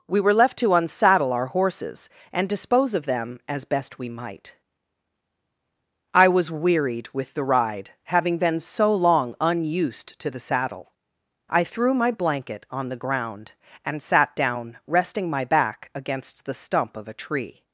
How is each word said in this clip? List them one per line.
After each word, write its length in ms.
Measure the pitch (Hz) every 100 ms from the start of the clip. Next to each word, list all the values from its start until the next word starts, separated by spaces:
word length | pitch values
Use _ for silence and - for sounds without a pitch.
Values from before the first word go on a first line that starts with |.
| _
We 120 | 196
were 140 | 196
left 240 | 214 254 -
to 140 | 226
unsaddle 600 | 175 170 - 202 190 135
our 140 | 123 127
horses 600 | 180 190 - 82 60 - _ _
and 180 | - 185
dispose 460 | 202 - 247 269
of 100 | 202
them 340 | 143 123 117 123 -
as 180 | 143
best 340 | - 139 - -
we 100 | 123
might. 480 | 117 120 - - _ _ _ _ _ _ _ _ _ _ _ _ _ _ _ _
I 140 | 180 185
was 240 | 180 165
wearied 560 | 160 175 170 139 117 113
with 220 | 135 135
the 80 | -
ride, 480 | 135 127 113 104 98 _
having 320 | - 175 170 170
been 220 | 170 160
so 340 | - - 214
long 420 | 208 175 160 123 -
unused 800 | 160 170 156 175 151 - - -
to 100 | 151
the 120 | 127
saddle. 500 | - 131 127 92 - _ _ _ _ _ _
I 140 | 175
threw 300 | 175 - 247
my 180 | 262 233
blanket 560 | 226 170 143 127 104 _
on 180 | 135 131
the 80 | 123
ground, 560 | 131 135 117 101 110 _ _ -
and 180 | 151 147
sat 320 | - 165 147
down, 440 | - 131 120 117 117 -
resting 420 | 170 175 214 175
my 140 | 143
back 460 | 127 156 117 - -
against 520 | 139 135 135 - - -
the 80 |
stump 420 | 131 - 175 117 110
of 120 | 107
a 60 |
tree. 500 | - - 147 101 _ _